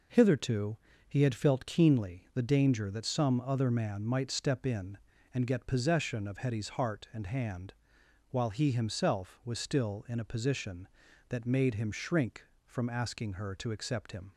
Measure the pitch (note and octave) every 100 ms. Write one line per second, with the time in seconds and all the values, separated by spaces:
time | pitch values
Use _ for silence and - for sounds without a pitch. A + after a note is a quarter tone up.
0 | _ - G#3+ D3 - G#2+ G#2 A2 _ _
1 | _ C#3 C#3+ - D3+ C3 - - E3 C3
2 | G2 F2 _ - A#2+ C#3+ C#3 A2 G2+ G#2
3 | - - C#3+ B2 B2 C3+ C3 A#2 A2 G2+
4 | A2 C3 C3+ - D3 B2+ C3 A2 F#2+ G2+
5 | _ _ _ B2+ A#2+ B2+ - C3 B2+ E3
6 | - A2+ G2+ G2+ B2+ A2+ G#2 - A#2+ G2+
7 | - A2+ F#2 C3+ A2+ F2+ F#2+ _ _ _
8 | _ _ _ C3 A#2+ G#2 D3 A#2+ A2 -
9 | F3+ G#2 F#2 - A#2+ A2+ - D3 A2 G2+
10 | - A#2 A2 A#2 B2 B2+ G#2+ F2+ G2 _
11 | - _ _ B2 A#2+ C3 C3 G#2 A2 -
12 | - E3+ A2 - _ _ _ - A#2+ A#2+
13 | A#2 - A2 F2+ G2+ F#2+ A#2+ G#2+ - A#2
14 | - G2 G2